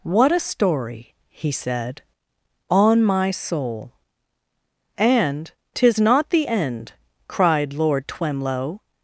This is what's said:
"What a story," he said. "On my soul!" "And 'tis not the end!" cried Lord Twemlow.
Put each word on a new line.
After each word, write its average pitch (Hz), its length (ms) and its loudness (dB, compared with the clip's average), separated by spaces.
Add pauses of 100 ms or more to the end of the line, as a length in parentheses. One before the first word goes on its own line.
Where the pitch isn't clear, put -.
"What 220 280 2
a 349 80 0
story," 123 760 -4 (140)
he - 220 -6
said. 123 500 -6 (680)
"On 220 340 4
my 190 260 0
soul!" 123 640 -6 (1040)
"And 175 540 0 (220)
'tis 240 260 2
not 240 320 2
the 311 160 0
end!" 131 480 -4 (340)
cried 151 460 0
Lord 147 340 0
Twemlow. 139 720 -4 (240)